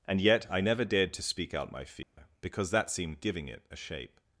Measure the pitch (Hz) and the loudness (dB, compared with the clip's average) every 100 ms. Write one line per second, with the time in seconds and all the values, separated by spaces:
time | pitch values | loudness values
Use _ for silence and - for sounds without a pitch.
0 | - 95 101 113 - 95 101 117 110 98 | 0 4 6 6 4 0 2 2 2 4
1 | 92 - - - 82 78 67 62 67 - | 2 0 -6 -4 -2 -2 -4 -8 -12 -14
2 | - - - _ 90 - 92 110 - - | -16 -16 -20 _ -8 -4 2 2 0 -4
3 | 85 73 107 87 69 57 _ - - 76 | -4 -2 -4 -4 -8 -12 _ -14 -10 -10
4 | 58 _ _ _ | -10 _ _ _